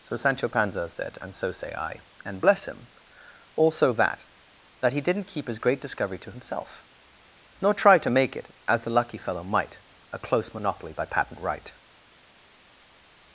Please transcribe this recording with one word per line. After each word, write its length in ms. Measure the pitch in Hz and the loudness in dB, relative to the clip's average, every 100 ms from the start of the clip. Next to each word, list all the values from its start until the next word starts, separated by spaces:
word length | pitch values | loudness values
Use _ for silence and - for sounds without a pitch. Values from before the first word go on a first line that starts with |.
So 120 | - | -6
Sancho 320 | 117 139 131 120 | 0 0 0 0
Panza 420 | 120 104 90 85 | 2 0 -2 -6
said, 280 | - 87 - | -6 -10 -10
and 140 | 95 | -14
so 180 | 95 95 | -6 -6
say 220 | 90 80 73 | -4 -8 -6
I: 200 | 78 - - - | -8 -10 -18 -16
And 160 | - 95 | -12 2
bless 240 | 180 190 | 4 4
him, 240 | - - 120 - - - - - - - | -2 -12 -18 -20 -20 -20 -20 -20 -10 2
also, 360 | 160 - 143 | 2 4 2
that 340 | 113 104 - - - - - - - | 4 2 0 -14 -20 -20 -20 -20 0
that 140 | 127 | 0
he 80 | 139 | 2
didn't 240 | 143 185 185 | 0 -2 -4
keep 220 | 151 139 | -8 -6
His 100 | 110 | 0
great 240 | 123 139 | 0 0
discovery 360 | 135 - 101 92 | -4 -4 -4 -4
to 120 | - | -10
himself; 560 | 113 - - - - - - - - - - - - | -14 -8 -8 -8 -18 -20 -20 -20 -20 -20 -20 -20 -2
nor 140 | 196 | 0
try 240 | 202 202 180 | 6 8 8
To 120 | 127 | 6
make 280 | 127 135 - | 2 2 -2
it 180 | - - - | -12 -10 0
as 140 | 98 | 0
the 80 | - | 4
lucky 260 | 117 - 101 | 2 0 -6
fellow 260 | - 87 | -6 -6
might 360 | 92 104 78 - - - - | 0 -2 -2 -12 -20 -20 -12
A 60 | - | -12
close 340 | - 120 - | 0 0 0
monopoly 400 | 110 104 - 82 | -4 -4 -4 -10
by 140 | 80 78 | -8 -2
patent 340 | - - - | -2 -2 -4
right! 320 | 90 76 - - - - - - - - - - - - - - - - - | -6 -6 -10 -20 -20 -20 -20 -20 -20 -20 -20 -20 -20 -20 -20 -20 -20 -20 -20